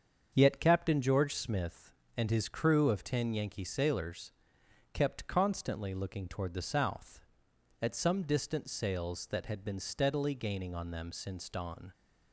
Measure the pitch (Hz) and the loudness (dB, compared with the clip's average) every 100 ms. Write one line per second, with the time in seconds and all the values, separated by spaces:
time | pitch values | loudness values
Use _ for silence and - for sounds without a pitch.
0 | _ _ _ 135 135 - 165 170 - 151 | _ _ _ 6 6 6 4 6 4 2
1 | 127 135 143 - - 101 85 - - _ | 4 4 2 -2 -2 0 0 -6 -20 _
2 | _ - 110 113 - - 160 151 143 104 | _ -4 0 0 -2 0 4 6 4 2
3 | - 123 117 110 104 - 92 - 147 110 | 0 -2 0 0 -2 -6 -6 0 0 0
4 | 82 85 - _ _ _ _ _ _ - | -2 -8 -16 _ _ _ _ _ _ 0
5 | 139 - - 180 196 190 - 101 101 95 | 0 0 -2 2 2 0 -4 -4 -4 -2
6 | 95 101 92 - 92 90 - 147 117 - | -4 -4 -8 -4 -4 -4 -2 0 0 -2
7 | - - - _ _ _ _ _ 117 - | -16 -20 -20 _ _ _ _ _ -4 0
8 | 170 190 151 147 - 151 - - 104 92 | 0 0 2 0 0 -6 -6 -4 -2 0
9 | 85 87 - 98 - 101 104 98 - - | -2 -6 -4 -6 -4 -6 -4 -6 -6 0
10 | 139 143 143 131 107 98 92 87 85 82 | 0 2 -2 -2 -4 -2 -4 -4 -4 -4
11 | 82 - - 90 - 92 87 82 95 - | -6 -8 -8 -8 -6 -6 -6 -8 -14 -18
12 | _ _ _ | _ _ _